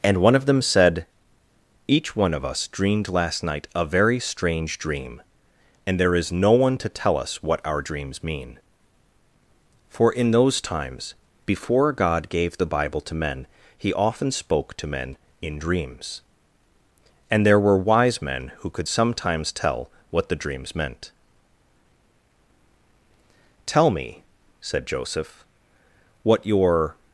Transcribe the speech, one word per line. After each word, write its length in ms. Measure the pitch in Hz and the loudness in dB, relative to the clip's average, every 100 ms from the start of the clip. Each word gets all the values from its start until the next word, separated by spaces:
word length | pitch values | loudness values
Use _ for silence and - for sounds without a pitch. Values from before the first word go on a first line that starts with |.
And 140 | 101 92 | 2 6
one 180 | 98 | 6
of 100 | 135 | 6
them 160 | 135 135 | 4 2
said, 440 | - 101 90 82 - _ _ _ _ _ _ _ - | 2 6 6 4 -10 _ _ _ _ _ _ _ 0
"Each 280 | 147 - | 0 0
one 180 | 110 92 | 0 0
of 100 | 76 | 0
us 240 | 67 64 - | -4 -8 -8
dreamed 400 | - 98 104 98 | -2 0 0 0
last 360 | 90 85 - | -2 -2 -4
night 240 | 85 73 - | -6 -6 -6
a 100 | - | -4
very 340 | 80 90 107 123 | 0 2 2 0
strange 600 | - - 87 82 80 - | -6 -4 -2 -2 -4 -6
dream, 420 | 76 69 64 60 _ _ _ _ _ _ | -6 -6 -8 -16 _ _ _ _ _ _
and 140 | - 90 | -4 2
there 160 | 90 | 2
is 160 | 87 82 | 2 0
no 200 | 87 98 | 2 4
one 260 | 120 131 127 | 6 4 0
to 100 | 107 | -6
tell 280 | - 104 76 | -2 -2 0
us 260 | - - | -4 -8
what 220 | 78 82 | -4 -2
our 160 | 78 76 | -2 -4
dreams 420 | 71 73 69 65 | -4 -8 -8 -8
mean." 360 | 82 73 62 - _ _ _ _ _ _ _ _ _ _ _ _ _ | -8 -8 -10 -20 _ _ _ _ _ _ _ _ _ _ _ _ _
For 240 | - 117 | 2 2
in 200 | 123 120 | 4 2
those 280 | 113 131 - | 4 2 0
times, 560 | - 80 65 65 - - _ _ | -6 -6 -6 -12 -16 -18 _ _
before 460 | - 98 - 123 147 | -4 -4 0 2 2
God 380 | 127 90 82 82 | 2 0 0 -2
gave 280 | 85 87 - | -2 -2 -2
the 80 | |
Bible 360 | 87 76 73 78 | -2 -2 -2 -6
to 120 | - | -6
men, 320 | 80 76 67 65 _ _ _ | -4 -4 -6 -14 _ _ _
he 160 | 101 | -4
often 380 | - 104 - 135 | 0 0 0 -4
spoke 440 | - - 78 - - | -4 -2 -2 -2 -10
to 100 | 76 | -8
men 300 | 69 64 67 _ _ | -8 -8 -14 _ _
in 180 | 80 73 | -10 -6
dreams; 640 | 78 90 67 62 - - _ _ _ _ _ _ _ _ _ _ _ | -2 -2 -4 -12 -14 -16 _ _ _ _ _ _ _ _ _ _ _
and 160 | 110 | 2
there 140 | 104 104 | 6 6
were 180 | 101 98 | 6 4
wise 440 | 95 110 123 - | 4 4 4 0
men 320 | 69 65 65 - | -6 -6 -8 -12
who 120 | - | -10
could 180 | - 80 | -6 -4
sometimes 640 | - 117 117 95 80 78 | 0 0 0 -4 -4 -4
tell 400 | - 78 60 64 _ _ | -2 -2 -2 -8 _ _
what 200 | 82 - | -4 -2
the 60 | 76 | -6
dreams 380 | - 65 65 | -4 -8 -8
meant. 380 | - 71 - - _ _ _ _ _ _ _ _ _ _ _ _ _ _ _ _ _ _ _ _ _ _ _ _ _ - | -6 -6 -8 -20 _ _ _ _ _ _ _ _ _ _ _ _ _ _ _ _ _ _ _ _ _ _ _ _ _ 0
"Tell 240 | 151 160 | 4 4
me," 340 | 85 60 - _ _ _ _ | 2 -8 -16 _ _ _ _
said 240 | - 73 64 | -6 -6 -4
Joseph, 580 | 65 67 80 78 - _ _ _ _ _ _ _ _ | -6 -4 -6 -8 -14 _ _ _ _ _ _ _ _
"what 220 | 110 110 107 | 2 2 2
your 500 | 101 92 82 78 - _ | 2 4 2 0 -6 _